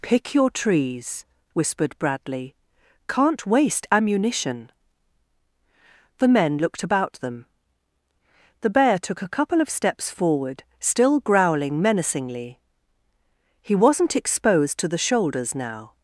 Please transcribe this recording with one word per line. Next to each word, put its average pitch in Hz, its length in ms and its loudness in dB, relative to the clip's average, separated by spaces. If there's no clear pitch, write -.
"Pick - 320 0
your 269 160 4
trees," 131 760 -2
whispered 151 460 -2
Bradley. 135 560 -4
"Can't - 380 0
waste 247 460 2
ammunition." 202 800 0
The 254 100 2
men 175 300 4
looked 160 260 -2
about 196 380 0
them. 123 240 -8
The 233 80 0
bear 240 300 2
took - 220 -8
a 190 60 -10
couple 320 340 -2
of 302 80 -2
steps - 420 -4
forward, 139 540 -2
still 277 400 2
growling 160 600 2
menacingly. 131 760 -4
He 208 140 0
wasn't 285 400 4
exposed - 640 0
to 180 80 -4
the 165 100 -4
shoulders 139 580 -2
now. 110 480 -10